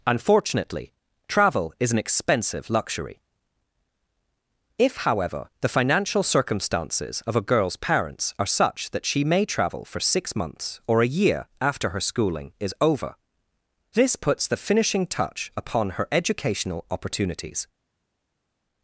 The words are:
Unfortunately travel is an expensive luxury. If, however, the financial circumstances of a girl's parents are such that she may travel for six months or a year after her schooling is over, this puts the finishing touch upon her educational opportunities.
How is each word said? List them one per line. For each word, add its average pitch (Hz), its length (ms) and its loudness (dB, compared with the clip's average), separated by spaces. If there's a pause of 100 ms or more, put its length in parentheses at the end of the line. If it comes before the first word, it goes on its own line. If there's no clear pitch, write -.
Unfortunately 120 840 2 (340)
travel 127 500 2
is 120 140 2
an 117 60 4
expensive - 720 -2
luxury. 85 500 -2 (1600)
If, 254 160 4 (120)
however, 90 420 -2 (100)
the 127 80 0
financial 170 560 2
circumstances - 1000 -2
of 110 120 -2
a 113 60 4
girl's 101 340 2
parents 95 640 -2
are - 80 0
such - 460 -2
that - 120 -4
she 143 200 0
may 175 200 2
travel 82 400 -2
for - 160 -8
six - 340 -2
months - 520 -6
or 113 160 6
a 120 60 4
year 131 380 2 (140)
after 127 300 -2
her 92 100 -4
schooling 82 580 0
is 98 220 -4
over, 151 360 0 (800)
this 254 200 4
puts - 320 -2
the - 160 -2
finishing 208 440 2
touch - 500 -4
upon 104 340 -2
her - 220 -2
educational 120 800 -2
opportunities. - 760 -4 (1160)